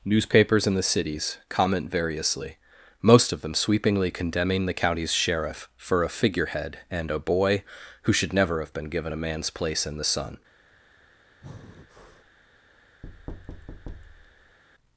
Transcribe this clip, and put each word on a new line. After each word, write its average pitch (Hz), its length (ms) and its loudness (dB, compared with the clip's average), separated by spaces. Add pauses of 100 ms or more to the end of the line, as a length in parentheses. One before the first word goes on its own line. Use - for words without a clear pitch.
Newspapers 107 600 4
in 101 80 4
the 95 80 2
cities 78 560 -2 (100)
comment 92 440 0
variously, 78 640 -2 (460)
most 117 280 8
of 80 100 -6
them 80 120 -6
sweepingly 101 560 0
condemning 90 560 -2
the 90 80 -2
county's 82 400 0
sheriff 78 640 -2
for 87 260 0
a 82 60 -2
figurehead 78 720 -2 (100)
and 82 220 -4
a 78 80 -2
boy 95 440 2 (400)
who 110 100 2
should 90 200 0
never 87 280 2
have 76 120 -10
been 76 160 -8
given 80 240 -4
a 78 60 -6
man's 80 320 -4
place - 360 -4
in 76 120 -8
the 76 80 -6
sun. - 340 -4 (4000)